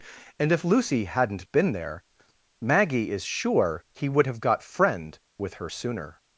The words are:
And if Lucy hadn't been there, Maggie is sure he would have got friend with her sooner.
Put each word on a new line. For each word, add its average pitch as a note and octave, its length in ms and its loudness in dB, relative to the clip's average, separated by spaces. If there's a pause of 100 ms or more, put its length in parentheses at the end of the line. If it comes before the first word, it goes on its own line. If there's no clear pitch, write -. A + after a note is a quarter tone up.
(380)
And D3+ 120 2
if E3 120 2
Lucy F3 420 2
hadn't G2+ 460 -2
been E3 200 2
there, D#2+ 320 -8 (560)
Maggie C3 520 0
is G2 120 -4
sure G2+ 600 0 (100)
he C#3+ 160 -4
would C#3+ 180 4
have A#2+ 120 -6
got A2+ 240 2
friend F#2 540 -2 (200)
with G2 180 -6
her E2 140 -8
sooner. F2 540 -8 (160)